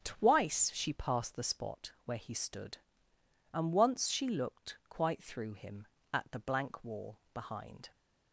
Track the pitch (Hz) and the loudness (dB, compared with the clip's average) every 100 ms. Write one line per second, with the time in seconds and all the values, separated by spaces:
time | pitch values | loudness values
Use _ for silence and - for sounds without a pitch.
0 | - - 214 302 170 - - - - 147 | -10 4 6 8 6 2 2 2 -4 -2
1 | - 123 120 - - - 107 113 - - | 0 0 0 -4 -4 -2 -6 -8 -14 -14
2 | - 120 - 117 - 101 104 - _ _ | -6 -6 -4 -4 -4 -4 -10 -12 _ _
3 | _ _ _ _ _ 160 165 175 240 247 | _ _ _ _ _ -2 2 6 6 6
4 | - - 262 180 123 _ - - _ - | -2 0 0 0 0 _ -14 -14 _ 0
5 | 160 165 - - 110 104 101 101 101 _ | 0 0 -6 -6 -6 -8 -10 -12 -14 _
6 | _ 135 - 120 - 131 139 - 117 104 | _ -4 -4 -8 0 0 -2 -8 -8 -8
7 | 104 107 _ 117 - 107 107 - - _ | -8 -12 _ -12 -8 -8 -8 -16 -18 _
8 | _ _ _ | _ _ _